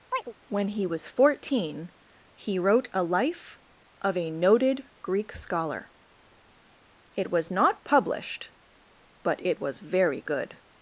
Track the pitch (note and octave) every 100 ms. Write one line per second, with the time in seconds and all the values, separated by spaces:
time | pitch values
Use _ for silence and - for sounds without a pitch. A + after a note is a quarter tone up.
0 | _ B4+ - - - G3+ G3+ G#3 F#3 E3
1 | - - C#4 C#4 - C4 D#3+ C#3+ E3+ _
2 | _ - _ - - F#3 F#3 A3+ B3+ F#3+
3 | E3+ F3+ C4+ F4 - - _ - _ _
4 | G3 F3+ E3 D#3+ F3+ A3+ C4 C4+ - _
5 | - F#3+ G#3+ - - F3 D#3+ A#2 - _
6 | _ _ _ _ _ _ _ _ _ _
7 | _ - F#3 F3 D#3+ F#3 D4+ A4 - C#4+
8 | E3 - - - - _ _ _ _ _
9 | _ _ F3 D3+ F#3 E3 D3 C3 D3+ F#3
10 | F3 C3+ - C#3 - - _ _